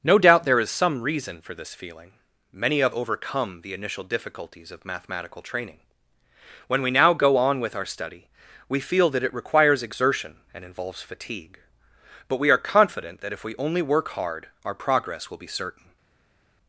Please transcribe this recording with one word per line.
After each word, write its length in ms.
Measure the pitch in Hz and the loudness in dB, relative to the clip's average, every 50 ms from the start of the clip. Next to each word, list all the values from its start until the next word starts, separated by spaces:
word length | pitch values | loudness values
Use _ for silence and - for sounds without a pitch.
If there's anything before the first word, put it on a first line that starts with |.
| - | 4
No 140 | 151 190 | 6 4
doubt 280 | 214 175 175 170 165 - | 8 10 8 8 8 6
there 140 | 143 127 120 | 4 4 4
is 120 | 110 - | 2 0
some 320 | - - 180 175 147 123 113 | 0 0 0 0 0 -2 -4
reason 380 | 139 160 151 123 98 87 82 | -4 -4 -4 -6 -8 -14 -14
for 120 | _ - 90 | _ -14 -12
this 220 | 80 80 - - | -12 -12 -14 -14
feeling. 380 | - 95 85 82 80 85 90 _ _ _ _ _ _ _ _ | -14 -14 -16 -16 -16 -20 -20 _ _ _ _ _ _ _ _
Many 300 | - 92 113 131 151 143 | -10 -4 -2 -2 0 2
of 140 | 135 127 | 0 0
overcome 720 | - 120 123 110 107 - - - - 139 123 101 90 82 85 | 0 -2 -2 -4 -4 -6 -6 -6 -4 -4 -4 -4 -8 -12 -12
the 100 | 98 92 | -12 -10
initial 320 | 92 101 101 - - 92 | -10 -8 -10 -10 -10 -6
difficulties 680 | 92 117 113 - 104 - - 85 80 - 85 82 - | -6 -6 -6 -6 -8 -12 -12 -14 -14 -14 -20 -18 -18
of 140 | 90 82 _ | -18 -14 _
mathematical 560 | 95 92 87 - - 92 90 85 85 - 92 | -10 -10 -10 -10 -10 -10 -10 -10 -12 -16 -16
training. 380 | - - - 120 120 95 78 _ _ _ _ _ _ _ _ _ _ _ _ _ - - - - - _ | -14 -10 -8 -8 -8 -10 -16 _ _ _ _ _ _ _ _ _ _ _ _ _ -20 -20 -20 -20 -6 _
When 120 | 127 135 | -2 0
we 100 | 135 127 | 0 2
now 220 | 127 135 151 170 175 | 4 6 6 6 6
go 220 | 143 143 139 139 | 6 4 6 6
on 240 | 127 127 135 139 131 | 6 4 4 2 0
with 160 | 120 107 - | -2 -4 -4
our 100 | 104 95 | -6 -8
study, 440 | - - - 90 82 85 87 _ _ _ _ - - - - - _ | -8 -8 -10 -10 -10 -10 -16 _ _ _ _ -20 -20 -20 -20 -8 _
we 100 | 135 139 | -4 -4
feel 320 | 131 - 185 185 185 156 | -2 0 2 2 4 4
that 140 | 131 127 123 | 2 0 -2
it 80 | 127 - | -2 -6
requires 500 | 120 - - - 156 151 147 147 127 120 | -8 -8 2 4 4 6 6 4 2 -2
exertion 540 | 107 - - 127 135 135 - - 80 85 _ _ _ - | -10 -2 0 0 0 0 -2 -6 -12 -16 _ _ _ -16
and 100 | 92 92 | -16 -16
involves 380 | 90 90 - 90 92 90 - | -14 -10 -10 -10 -8 -10 -12
fatigue, 580 | - - 92 _ - - 117 95 80 82 - _ _ _ _ _ _ _ _ _ _ - - - - _ | -14 -16 -16 _ -12 -12 -12 -12 -12 -18 -20 _ _ _ _ _ _ _ _ _ _ -20 -20 -20 -6 _
but 100 | 131 127 | -4 0
we 100 | 143 147 | 4 4
are 220 | 135 123 - - | 4 4 2 4
confident 480 | - 208 208 180 - - 82 82 90 - | 6 6 6 6 2 -12 -12 -12 -14 -12
that 120 | - 101 101 | -10 -10 -10
if 100 | - - | -8 -10
we 140 | 110 110 | -10 -6
only 260 | - 135 156 165 180 165 | -4 -4 -2 -2 -2 0
work 280 | 131 143 156 151 - | 2 0 0 0 -2
hard 360 | - - 92 85 80 80 - - _ _ _ | -6 -6 -4 -4 -6 -8 -12 -18 _ _ _
our 120 | 101 101 | -8 -8
progress 540 | - - - 131 120 - 90 85 80 - - | -6 -2 0 0 0 0 -2 -10 -10 -10 -14
will 80 | 90 | -14
be 100 | 82 85 | -14 -14
certain. 440 | - - - 95 90 _ _ _ - _ _ _ _ _ _ _ _ _ _ _ _ _ _ _ | -12 -10 -8 -8 -8 _ _ _ -20 _ _ _ _ _ _ _ _ _ _ _ _ _ _ _